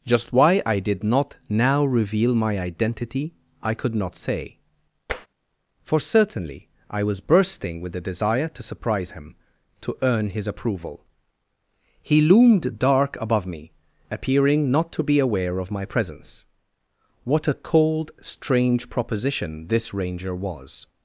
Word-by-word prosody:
Just 120 -1 +1
why 160 +10 +6
I 110 -3 +1
did 100 0 -3
not 130 +6 +1
now 135 +7 +3
reveal 115 -2 +1
my 110 -3 +1
identity 115 - -4 0.3
I 110 0 -1
could 115 +1 -3
not 95 -5 -3
say, - - -4 1.3
for 155 - +1
certainly 95 - +1 0.2
I 105 0 -2
was 105 -2 -2
bursting 175 - +2
with 90 0 -8
the 90 - -6
desire 110 - -1
to 160 - -12
surprise 100 -6 -2
him, 80 +2 -16 0.5
to - - -5
earn 115 -5 +1
his 105 +1 -5
approval. 100 -7 -6 1.0
He 150 0 +4
loomed 205 +3 +6
dark 135 +1 +3
above 110 -4 0
me, 80 -3 -10 0.4
appearing 140 +1 +2
not 165 +4 +2
to 155 - -2
be 145 0 +3
aware 95 -8 0
of 90 +1 -7
my 100 -2 -5
presence. - - -3 0.8
What 150 +5 0
a 150 - +2
cold, 155 0 +1
strange 125 -2 0
proposition 105 - -3
this 115 -1 +1
Ranger 90 -1 -4
was! 90 -8 -5
115 Hz, 140 wpm, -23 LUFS, 95-140 Hz, 1.3 s, why